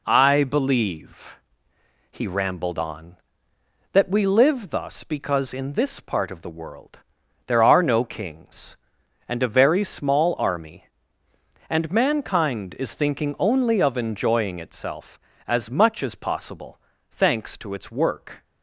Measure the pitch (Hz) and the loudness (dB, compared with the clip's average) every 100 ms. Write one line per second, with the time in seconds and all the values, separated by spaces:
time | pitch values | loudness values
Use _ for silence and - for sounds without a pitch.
0 | - 120 139 143 139 147 135 127 104 80 | 2 4 6 4 2 0 2 2 0 -4
1 | - - - - _ _ _ _ _ _ | -12 -20 -20 -20 _ _ _ _ _ _
2 | _ - 107 92 95 90 90 85 80 78 | _ -8 -4 -2 -2 -2 -4 -2 -6 -6
3 | 82 90 _ _ _ _ _ _ _ 208 | -14 -20 _ _ _ _ _ _ _ 2
4 | 190 208 196 202 277 269 196 90 82 - | 2 0 2 6 4 4 -4 -6 -6 -12
5 | - 147 - 139 131 131 135 143 269 - | -8 -8 -2 -2 -2 -6 -4 -2 -2 -4
6 | - 117 95 87 90 82 80 73 53 - | -4 -2 -2 -6 -10 -10 -12 -12 -18 -20
7 | _ _ _ _ - 120 113 160 165 117 | _ _ _ _ 0 4 8 6 6 2
8 | 123 - 92 78 - - - - _ _ | 0 -8 -10 -12 -18 -16 -16 -20 _ _
9 | _ _ - 120 120 117 139 180 208 - | _ _ -8 -2 2 6 6 4 -2 -4
10 | 143 143 170 - 110 87 80 87 _ _ | 0 2 2 2 0 -2 -6 -16 _ _
11 | _ _ _ _ _ _ - 160 160 202 | _ _ _ _ _ _ -4 -4 0 0
12 | 262 302 - 180 156 117 95 - 127 - | 0 0 0 0 0 -2 -6 -8 -10 -2
13 | 147 139 147 143 185 262 240 220 147 123 | -2 0 -4 0 2 2 2 2 2 0
14 | 113 104 120 117 101 90 82 - 92 78 | -4 -2 2 2 0 -4 -10 -10 -8 -8
15 | - - _ _ - 120 107 139 220 - | -14 -20 _ _ -2 -2 -2 2 2 2
16 | 127 - - 80 - 85 73 - _ _ | -8 -6 -6 -6 -8 -12 -14 -16 _ _
17 | _ - 185 117 - - 104 98 - 117 | _ 0 2 2 -6 -12 -8 -8 -8 -2
18 | 151 76 - - _ _ | -2 -2 -14 -20 _ _